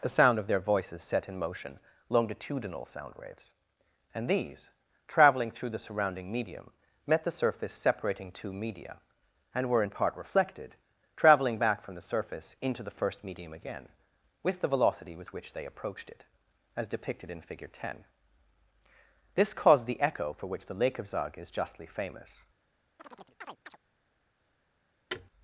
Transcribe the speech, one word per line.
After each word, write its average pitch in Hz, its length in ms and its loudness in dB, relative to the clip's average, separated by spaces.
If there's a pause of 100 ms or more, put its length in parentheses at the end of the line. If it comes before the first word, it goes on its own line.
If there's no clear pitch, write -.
The 127 80 0
sound 123 300 6
of 101 80 -6
their 104 120 4
voices 95 440 0
set - 260 -2
in 95 80 -8
motion 82 400 -6 (320)
longitudinal 110 760 -2
sound 71 320 -12
waves, - 360 -18 (600)
and 113 140 -4
these, 117 420 -4 (380)
traveling 131 420 8
through 120 200 -8
the 107 100 -4
surrounding 95 500 -4
medium, 110 420 -8 (360)
met 156 160 2
the 175 80 -2
surface 107 400 -2
separating 101 600 -2
two 101 200 -10
media 98 460 -8 (580)
and 127 140 -2
were 120 140 4
in 101 100 0
part 95 260 0
reflected, - 600 -2 (400)
traveling 135 420 6
back 110 240 2
from 95 140 -10
the 90 40 -8
surface - 640 -6
into 127 200 -2
the 101 100 -8
first - 320 -2
medium 87 280 -8
again 82 360 -10 (540)
with 185 180 -2
the 160 80 0
velocity 101 480 2
with 90 160 -12
which 90 200 -10
they 76 140 -6
approached - 420 -8
it, - 160 -20 (520)
as 117 100 -2
depicted 110 420 -6
in 85 120 -8
Figure 80 280 -12
ten. - 360 -10 (1300)
This 202 180 4
caused 135 340 8
the 123 140 -4
echo 90 320 0
for - 140 -10
which 98 200 -6
the 95 80 -8
Lake 123 260 0
of 98 80 -10
Zug 78 280 -4
is 85 140 -12
justly 87 360 -8
famous. - 580 -10 (3000)